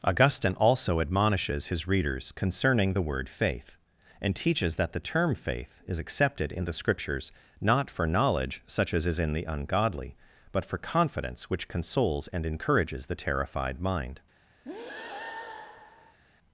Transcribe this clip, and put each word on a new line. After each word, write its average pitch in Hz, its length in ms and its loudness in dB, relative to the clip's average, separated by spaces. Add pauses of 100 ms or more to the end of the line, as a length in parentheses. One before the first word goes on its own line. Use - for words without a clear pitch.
Augustine 98 520 4
also 104 440 4
admonishes 90 680 2
his 85 200 -2
readers 76 440 0
concerning 95 640 2
the 95 80 2
word 69 280 -2
"faith," - 480 -4 (440)
and 98 120 0
teaches 95 440 0
that 85 160 0
the - 80 -4
term 165 340 0
"faith" - 540 -6
is 85 100 -2
accepted 80 540 0
in 87 100 -4
the 82 80 -2
Scriptures - 640 -2 (260)
not 131 320 2
for 120 160 0
knowledge 82 580 0
such - 280 0
as 82 120 0
is 85 140 0
in 80 140 2
the 80 100 -2
ungodly 76 720 -2 (380)
but 92 120 0
for - 120 -6
confidence - 720 -2
which - 180 -2
consoles 85 640 0
and 82 160 -2
encourages 80 640 0
the 90 80 -4
terrified 67 680 -2
mind. 80 400 -4 (2250)